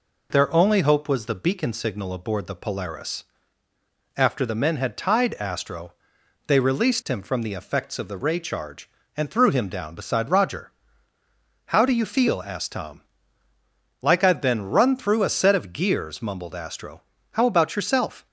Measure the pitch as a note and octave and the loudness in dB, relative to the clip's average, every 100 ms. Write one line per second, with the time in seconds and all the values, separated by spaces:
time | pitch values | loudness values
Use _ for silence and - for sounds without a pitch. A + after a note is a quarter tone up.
0 | _ _ _ C#3 C#3+ E3 G3+ G#3 C#3+ D3 | _ _ _ 2 4 6 6 4 4 4
1 | D3 C3+ A2 G2+ E3 G3+ A#2+ A2 A2+ G2+ | 2 -2 0 0 0 0 -2 -2 -4 -2
2 | F#2+ F#2 G2+ G#2+ F#2 F#2 - F#2+ F2+ D2+ | -4 -4 -2 -2 -2 -6 -4 -2 -4 -6
3 | D2+ - - _ _ _ _ _ _ _ | -8 -10 -12 _ _ _ _ _ _ _
4 | _ - C3 - A#2+ A2 C#3+ D3+ B2+ - | _ 0 0 2 -2 0 0 0 -4 -2
5 | - A3+ B3 - G2+ F2 - E2+ F2 _ | 0 0 0 -2 -4 -4 -6 -8 -10 _
6 | _ _ _ _ - C#3 B2+ C3+ B3+ - | _ _ _ _ 2 2 4 2 0 0
7 | - A2+ - B2 A2+ F#2+ - C#3 - - | -4 -6 -2 -2 -2 -6 -2 -4 -4 -8
8 | F#2+ F#2+ C#3+ E3+ E3 G2 D2+ D2 - _ | -8 -4 -2 -2 -4 -6 -8 -12 -20 _
9 | _ - D3+ G#3+ A#3+ C3+ G2+ F#2 D#2 E2 | _ -6 -2 2 4 4 0 -4 -8 -10
10 | - A#2 A#2 F#3 E3 D#2 - _ _ _ | -4 -2 2 2 0 -4 -12 _ _ _
11 | _ _ _ _ _ _ - F3+ B3+ A#3+ | _ _ _ _ _ _ 0 2 4 2
12 | G#3+ - A#3+ F#2+ G2 F2 - - D#2 D2+ | 0 2 2 0 -4 -8 -6 -8 -8 -12
13 | _ _ _ _ _ _ _ _ _ _ | _ _ _ _ _ _ _ _ _ _
14 | C3+ F3 F#3+ D3+ C3 A2+ G2 D3 C4 C4 | 2 4 4 4 0 0 0 2 2 2
15 | - A3 F#3+ - F#3+ G3+ G2 F#2 G3 B2 | 0 0 0 2 2 2 -2 -4 0 0
16 | D#2+ - G#2+ G2 E2+ E2+ E2 - D#2+ D#2+ | -2 -6 -6 -6 -8 -8 -8 -10 -14 -16
17 | _ _ _ - B3 F3+ D#3 - - C4 | _ _ _ 0 2 2 0 -2 0 0
18 | A3+ - _ | -2 -8 _